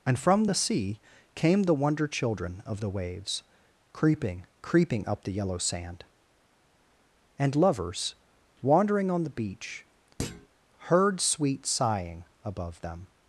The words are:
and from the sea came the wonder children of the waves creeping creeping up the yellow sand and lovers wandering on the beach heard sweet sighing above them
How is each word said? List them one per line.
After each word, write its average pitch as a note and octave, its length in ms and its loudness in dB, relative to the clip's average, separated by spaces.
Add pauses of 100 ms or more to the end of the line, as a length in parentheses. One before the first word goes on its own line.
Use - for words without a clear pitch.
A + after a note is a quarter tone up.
and B2+ 120 2
from G3+ 280 4
the G3 100 2
sea A2 460 -2 (360)
came F#3+ 280 4
the F3 100 4
wonder D3 340 2
children F#2 580 -4
of G#2+ 140 -6
the G#2+ 100 -2
waves F#2 540 -6 (480)
creeping A#2+ 540 2 (160)
creeping C#3 460 2
up G2+ 160 -4
the G2 100 -4
yellow F#2+ 240 -2
sand F2 480 -6 (1300)
and C#3 180 2
lovers A#2+ 600 0 (460)
wandering G3 480 4
on F3 140 0
the D3+ 60 -4
beach - 560 -8 (1000)
heard F#3 340 4
sweet C#3 460 -2
sighing F2+ 580 -2 (180)
above F2+ 380 -8
them E2+ 280 -12 (200)